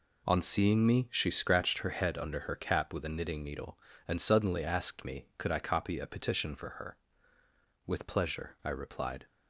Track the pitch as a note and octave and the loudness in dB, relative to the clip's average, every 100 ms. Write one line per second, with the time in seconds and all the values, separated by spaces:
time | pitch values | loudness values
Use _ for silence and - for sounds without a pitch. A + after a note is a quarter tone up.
0 | _ _ - F2+ - - G2+ A2 A2+ B2 | _ _ 2 2 4 4 4 6 6 4
1 | B2 - F2+ - - F2+ F2+ - F#2+ - | 2 0 0 0 4 4 4 -2 -4 -2
2 | F2 D2 D#2 D2 - - - F2 D2+ E2 | -2 -2 -4 -4 -6 -8 0 0 0 -6
3 | D#2 D#2+ E2+ D#2 D2 D2 - - - - | -4 -4 -4 -4 -6 -8 -10 -14 -20 -16
4 | - E2+ - A2 G#2 F2 D#2 F2+ - - | -6 0 4 6 4 0 0 0 0 -4
5 | - C#2 - - F#2+ D#2 - E2 - D#2 | -8 -10 -12 -6 -2 -2 0 0 0 -6
6 | D#2 - - - D#2+ D2 - - - - | -6 -4 -2 -2 -4 -8 -10 -10 -14 -14
7 | _ _ _ _ _ _ _ _ - F2+ | _ _ _ _ _ _ _ _ -4 -4
8 | - - F2 - - - D2+ C#2 C#2 - | 0 0 0 -4 -10 -8 -6 -4 -6 -6
9 | C2+ B1+ - _ | -6 -6 -14 _